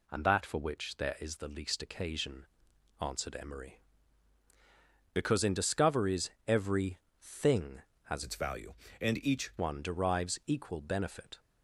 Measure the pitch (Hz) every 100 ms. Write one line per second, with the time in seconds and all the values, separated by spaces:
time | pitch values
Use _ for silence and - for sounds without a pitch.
0 | _ 73 78 98 - 80 76 73 - -
1 | 69 - 78 76 73 73 73 - - -
2 | 87 80 71 65 - _ _ _ _ _
3 | 73 65 - 67 71 69 67 - _ _
4 | _ _ _ _ _ _ - - _ _
5 | _ 92 - 107 104 92 - - 156 139
6 | 98 92 - _ - 110 98 98 95 90
7 | _ _ - - 147 120 71 65 - _
8 | - 76 73 - 69 62 50 - - -
9 | 113 113 139 131 - - 82 73 85 87
10 | 92 90 90 - - 147 - - 73 95
11 | 98 - - - _ _